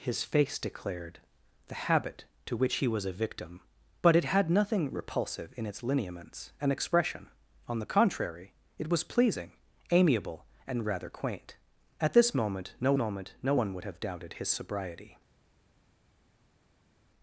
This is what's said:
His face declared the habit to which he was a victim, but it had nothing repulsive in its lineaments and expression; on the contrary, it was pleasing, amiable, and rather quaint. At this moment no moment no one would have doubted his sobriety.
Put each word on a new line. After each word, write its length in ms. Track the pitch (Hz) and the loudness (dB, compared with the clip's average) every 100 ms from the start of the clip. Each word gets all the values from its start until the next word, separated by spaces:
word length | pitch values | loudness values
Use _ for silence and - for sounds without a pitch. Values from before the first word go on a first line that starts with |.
His 220 | - 117 | -4 -4
face 340 | - 147 143 - | 0 2 2 0
declared 600 | - - 101 90 85 - _ _ _ _ - | -8 -6 -6 -6 -10 -14 _ _ _ _ -12
the 180 | - | -8
habit 400 | - 160 - - - _ - | 0 0 0 -12 -20 _ -6
to 100 | 113 | 0
which 200 | 127 - | 0 2
he 100 | 127 | 0
was 180 | 110 | 0
a 80 | 95 | -2
victim, 480 | 90 110 - 85 87 _ _ _ _ | -2 -4 -4 -12 -14 _ _ _ _
but 140 | 170 | 6
it 100 | 165 | 6
had 240 | 139 196 165 | 4 0 4
nothing 420 | 185 208 208 143 | 2 2 0 0
repulsive 640 | 90 - - 107 - 85 | -4 -2 -2 -2 -6 -10
in 120 | - 110 | -6 -6
its 160 | - | -4
lineaments 720 | 120 139 92 87 85 - - - | -2 0 -2 -8 -12 -16 -18 -4
and 120 | 143 | -2
expression; 580 | 139 - 170 - - - _ _ - - | -2 2 2 2 -6 -14 _ _ -18 -6
on 100 | 117 | -4
the 80 | |
contrary, 720 | 107 196 226 - 92 82 95 _ _ - | 2 4 4 4 -4 -4 -16 _ _ -8
it 100 | 160 | -2
was 140 | 165 | -2
pleasing, 480 | - - 247 127 87 - _ _ - | 0 2 2 2 -8 -16 _ _ 2
amiable, 560 | 175 180 113 87 80 - - | 4 6 4 0 -10 -16 -18
and 220 | - 123 107 | -6 -4 -2
rather 240 | 92 98 | -4 -6
quaint. 440 | - 127 101 - - _ _ _ _ | -6 -4 -4 -12 -20 _ _ _ _
At 140 | 156 | 4
this 200 | 233 233 | 6 6
moment 400 | 135 107 95 92 - | 2 0 -2 -6 -2
no 140 | 131 | 2
moment 400 | 139 110 98 92 - | 2 0 -4 -8 -6
no 140 | 131 | 0
one 180 | 139 104 | 2 0
would 140 | 92 98 | -4 -8
have 140 | 87 | -6
doubted 340 | 101 87 82 | -6 -6 -10
his 160 | - 101 | -8 -4
sobriety. 680 | - 98 101 95 82 - - _ _ _ _ _ _ _ _ _ _ _ _ _ _ _ _ _ _ _ _ | -4 -4 -6 -6 -10 -16 -20 _ _ _ _ _ _ _ _ _ _ _ _ _ _ _ _ _ _ _ _